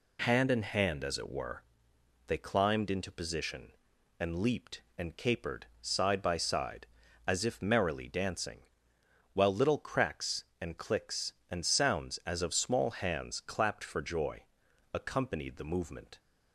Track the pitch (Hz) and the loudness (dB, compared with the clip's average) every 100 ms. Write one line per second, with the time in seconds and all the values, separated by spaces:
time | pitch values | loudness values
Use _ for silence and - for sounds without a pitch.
0 | _ - - 123 131 120 104 104 95 76 | _ -2 2 4 4 2 2 2 2 2
1 | 69 65 57 65 60 60 _ _ _ _ | -4 -4 -6 -6 -6 -8 _ _ _ _
2 | _ _ - 80 - 101 101 107 101 95 | _ _ -4 -4 2 4 6 4 2 -2
3 | - - 82 82 - 67 - - _ _ | -4 -6 -4 -2 -4 -8 -14 -20 _ _
4 | _ _ 87 85 123 123 - - _ - | _ _ -2 0 0 0 -6 -18 _ -8
5 | 87 - 123 117 76 60 - - - - | -8 -2 0 0 -2 -8 -14 -14 -6 0
6 | 95 98 92 82 - 80 62 55 - - | 2 2 0 0 0 -2 -2 -8 -18 -20
7 | - - - 92 113 - 98 117 87 67 | -20 -8 -2 0 0 -2 2 4 4 -2
8 | 64 87 95 85 - 57 - _ _ _ | -4 -2 -2 -4 -8 -10 -20 _ _ _
9 | _ _ _ 98 101 98 143 143 - - | _ _ _ 4 4 6 4 4 0 0
10 | 95 - - - - _ 85 82 - 110 | 0 0 -6 -6 -8 _ -10 -8 -2 -2
11 | - - - _ _ 90 - - 143 90 | 0 -8 -8 _ _ -4 0 4 4 2
12 | 65 - - 87 85 - - 127 127 - | -2 -8 -4 -2 0 0 2 2 0 0
13 | 92 76 60 - - - 107 - - 85 | -2 -2 -4 -10 -8 0 0 0 -6 -6
14 | 71 85 71 58 _ _ _ _ _ - | -2 -2 -2 -4 _ _ _ _ _ -8
15 | - 135 131 82 67 67 73 90 85 67 | -2 -2 -2 -4 -6 -8 -2 -2 -2 -10
16 | - - _ _ _ | -14 -20 _ _ _